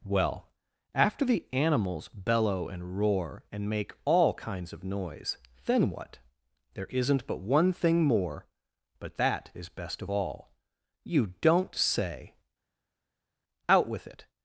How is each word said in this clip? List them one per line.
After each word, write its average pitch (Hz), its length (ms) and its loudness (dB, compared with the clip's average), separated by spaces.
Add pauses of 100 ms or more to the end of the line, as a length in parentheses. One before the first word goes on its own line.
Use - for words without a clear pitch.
"Well, 92 460 0 (460)
after 170 300 2
the 240 280 0
animals 123 540 0
bellow 104 640 0
and 90 280 -6
roar 95 540 0
and 104 180 -4
make 107 240 -2 (100)
all 156 300 4
kinds 92 400 -6
of 90 100 -12
noise, 95 540 -6 (300)
then 226 240 4
what?" - 280 -10 (540)
"There 95 140 -6
isn't 127 400 0
but 90 100 -2
one 147 340 2
thing 170 340 2
more; 92 420 0 (520)
but 85 180 -10
that 120 360 -2
is 90 160 -10
best - 320 -10
of 92 100 -6
all!" 98 440 -4 (500)
"You 117 380 0
don't 160 340 2
say! 80 600 -4 (1300)
Out 180 200 4
with 113 180 -6
it!" - 200 -16 (180)